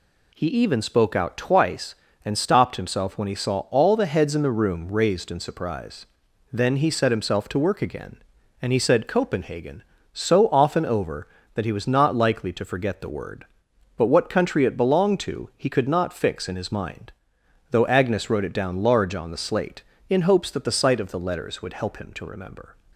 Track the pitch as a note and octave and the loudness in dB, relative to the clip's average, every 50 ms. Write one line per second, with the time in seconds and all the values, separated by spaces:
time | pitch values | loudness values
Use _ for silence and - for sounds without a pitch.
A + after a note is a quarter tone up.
0 | _ _ _ _ _ _ _ _ D3+ E3 - A#3 A#3+ G#3+ C#3 A2+ G#2 - - A#2+ | _ _ _ _ _ _ _ _ -4 -2 2 0 2 2 2 0 -2 0 2 2
1 | A2 - - G2+ F2 - - - - - F3+ F#3+ C3+ F2+ E2 - - - - _ | 2 4 2 -2 -2 -2 -6 -12 -2 2 4 4 4 2 -2 -8 -12 -16 -16 _
2 | _ _ _ _ _ G#2+ G#2 - - - E3 B2+ B2 A#2+ - - F#2+ - - G2+ | _ _ _ _ _ -6 -4 -4 0 4 6 4 6 4 0 -8 -8 -4 -4 -4
3 | F#2+ G2 - - G#2 G2 G2 - - A2 G2 F#2+ - _ - C3 D#3 F#3+ G#3+ A3 | -4 -4 -4 -6 -6 -6 -6 -6 -4 -4 -4 -4 -4 _ 2 2 4 4 4 2
4 | G#3 D#3 C#3+ D#3+ D3+ C#3+ C#3+ D3+ D3 C3+ A#2 A2 A2 G2 F2 E2+ E2 F2+ G2+ G#2+ | 0 0 2 2 2 2 2 0 0 0 0 2 0 0 0 -4 -6 -4 0 2
5 | A2 A2 F#2+ E2+ - - F2 E2+ - - - - F#2 F2 D#2+ C2 A1+ G#1+ - - | 2 2 0 -2 -6 -10 -10 -10 -10 -12 -10 -8 -8 -8 -8 -8 -10 -14 -18 -20
6 | - _ _ _ _ _ _ _ _ _ - A2+ B2 B2 C3+ C#3 D3+ D#3+ D3 - | -20 _ _ _ _ _ _ _ _ _ -2 0 0 2 2 0 0 -2 0 0
7 | C#3+ B2+ A#2 A2 G2+ - A2 G2+ - - - C#3 D3 F#3 G3+ - B2 F2+ - - | 0 2 0 0 0 0 -2 -2 -2 -2 -2 0 0 0 0 -2 -6 -6 -6 -12
8 | G2 G2 - _ - _ _ _ _ _ _ _ - B2 B2+ B2+ - - C3 A2+ | -14 -14 -18 _ -20 _ _ _ _ _ _ _ -2 0 0 2 4 4 2 2
9 | A#2 - - A#3 C4+ - - F#2+ F2 - F2+ E2+ D#2 C#2+ C#2 C2 _ _ _ _ | 2 0 -2 -2 0 0 -4 -6 -6 -8 -12 -12 -12 -12 -16 -16 _ _ _ _
10 | _ _ _ - - - E3+ F#3+ - - - C3+ C#3+ D3 - E3 D#3+ - A2+ G#2 | _ _ _ -10 0 4 6 6 6 6 6 4 4 4 2 -2 0 0 0 -2
11 | F#2 D#2 D2 D2 - _ _ _ _ _ _ - A2 A#2 G#2+ G2+ - B2+ C3 C3+ | -2 -4 -8 -12 -12 _ _ _ _ _ _ -4 -2 -2 -2 -2 -2 2 4 4
12 | C#3+ C#3 F#2+ A#2 A2+ A2+ G#2+ - - F#2 F2 - G2 - G#2 F2+ F#2+ G2+ F#2 _ | 4 4 4 2 2 2 2 0 -6 -8 -6 -8 -8 -8 -6 -4 -4 -4 -6 _
13 | - - D2 C#2+ A1+ G1+ G1+ - - _ _ _ _ _ _ _ _ _ _ - | -10 -10 -10 -10 -10 -12 -14 -18 -20 _ _ _ _ _ _ _ _ _ _ 0
14 | A#2+ G#2+ C#3+ F3 E3+ - - F#3+ F3+ - - D#3+ C3 A2+ - A#2+ A#2+ B2+ C#3+ E3+ | 4 6 6 4 4 4 2 2 2 4 2 2 2 2 2 2 2 2 4 2
15 | G3 G#3 G3+ F3+ - - - - B1 - _ _ - D3 - C#3 A#2+ C3 D#3 F3+ | 2 2 0 -2 -4 -8 -8 -10 -12 -14 _ _ -8 -2 -2 0 0 2 0 0
16 | F3 - - - - A#2 - - - - F#2 F#2 F2+ - G#2+ G#2 F#2 D#2+ - - | 0 -2 -4 -2 -2 -2 -2 -2 -8 -8 -6 -8 -6 -4 -4 -4 -4 -6 -10 -14
17 | - - - _ _ _ _ _ _ _ _ _ _ _ - A2+ A#2 - B2 C3+ | -20 -20 -20 _ _ _ _ _ _ _ _ _ _ _ 2 2 2 4 4 4
18 | C3 A#2+ A2+ G2 - - A2+ G#2 G2 F2 - G#2+ F#2+ F#2 F2+ F#2 G2+ A#2 B2 A2+ | 4 2 0 -4 0 0 0 0 0 -2 -4 -4 -4 -2 -4 0 2 4 4 4
19 | G2 F2 G2 F2+ E2 E2 E2 - - - A2 G#2 - - - - _ _ _ _ | 2 0 -4 -8 -8 -8 -10 -10 -6 -4 -4 -4 -4 -6 -12 -20 _ _ _ _
20 | _ _ F#3+ F#3 E3 F3+ G3 F3+ - - - C3+ - B2 - - - C3 B2+ A2 | _ _ 0 2 4 4 4 4 2 -2 -8 -4 -4 -2 -2 2 2 2 2 0
21 | G2+ F2+ - F#2 F2 F#2 F2+ E2 - - - - - F#2 - - A2+ G#2 - - | -2 -8 -8 -6 -4 -4 -4 -4 -6 -10 -10 -10 -10 -12 -8 -6 -6 -6 -6 -10
22 | - - - - - - - - F#2+ - - - - - - _ _ _ _ | -16 -16 -14 -14 -14 -12 -12 -14 -14 -16 -16 -18 -20 -20 -20 _ _ _ _